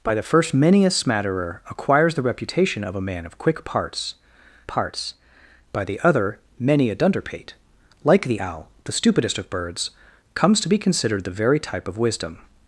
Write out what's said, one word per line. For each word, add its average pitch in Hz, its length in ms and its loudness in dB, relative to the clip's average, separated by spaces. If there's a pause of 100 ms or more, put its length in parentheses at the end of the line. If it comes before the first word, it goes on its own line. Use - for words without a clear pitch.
By 110 120 0
the 107 80 -2
first 160 300 2
many 170 300 6
a 185 60 4
smatterer 98 800 -2
acquires 156 460 2
the 135 80 -2
reputation 120 600 -2
of 95 120 -6
a 98 60 -4
man 90 240 -6
of - 120 -16
quick - 260 -2
parts - 520 -4 (500)
parts; - 480 -6 (560)
by 101 140 -4
the 95 180 -6
other 113 360 2 (200)
many 135 300 2
a 98 80 -2
dunderpate, 143 560 -2 (500)
like 190 220 4
the 113 160 -2
owl, 87 320 -8 (140)
the - 80 -8
stupidest - 440 2
of 92 140 -8
birds, 87 400 -6 (460)
comes 202 240 4
to - 80 -4
be 165 100 2
considered 110 460 -2
the 92 140 -8
very 120 200 2
type - 300 -8
of 92 100 -8
wisdom. 104 400 -2 (300)